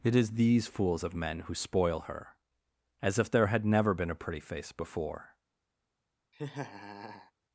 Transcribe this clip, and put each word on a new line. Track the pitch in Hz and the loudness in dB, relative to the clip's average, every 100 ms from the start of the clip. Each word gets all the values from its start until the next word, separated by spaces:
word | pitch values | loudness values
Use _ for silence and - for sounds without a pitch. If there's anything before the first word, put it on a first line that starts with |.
It | 117 | 4
is | 123 110 | 4 2
these | 113 117 120 | 4 4 4
fools | - - 95 82 | 2 0 0 0
of | 87 | -2
men | 85 80 80 | -4 -4 -6
who | 82 | -8
spoil | 85 - 95 87 80 | -8 -2 2 2 0
her, | - 73 - _ _ _ _ _ _ _ | -6 -12 -14 _ _ _ _ _ _ _
as | 101 107 | -2 0
if | 113 | 2
there | 120 104 | 4 4
had | 113 | 2
never | 107 107 107 | 4 4 4
been | 90 85 | 0 -2
a | |
pretty | 82 - 78 | -4 -8 -10
face | - 80 - | -8 -10 -10
before. | - 82 87 76 78 - _ _ _ _ _ _ _ _ _ _ _ 143 143 135 101 101 101 107 101 - _ _ | -10 -8 -6 -6 -8 -14 _ _ _ _ _ _ _ _ _ _ _ -12 -10 -12 -12 -16 -16 -16 -18 -20 _ _